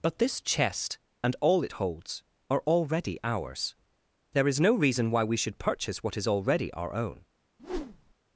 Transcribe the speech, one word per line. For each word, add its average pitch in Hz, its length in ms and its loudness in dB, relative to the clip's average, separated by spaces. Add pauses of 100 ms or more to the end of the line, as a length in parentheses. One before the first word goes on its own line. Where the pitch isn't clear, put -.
"But - 160 0
this - 240 0
chest - 560 -2 (260)
and 127 160 2
all 175 220 4
it - 120 -4
holds, 85 500 -6 (260)
are 139 180 0
already 160 580 0
ours; 80 500 -4 (580)
there 139 140 4
is 139 140 2
no 208 160 6
reason 123 340 2
why 113 140 2
we 113 120 0
should 110 220 -4
purchase - 460 -4
what 104 120 -2
is 104 120 -2
already 107 460 0
our 85 200 -6
own." 107 300 -6 (1120)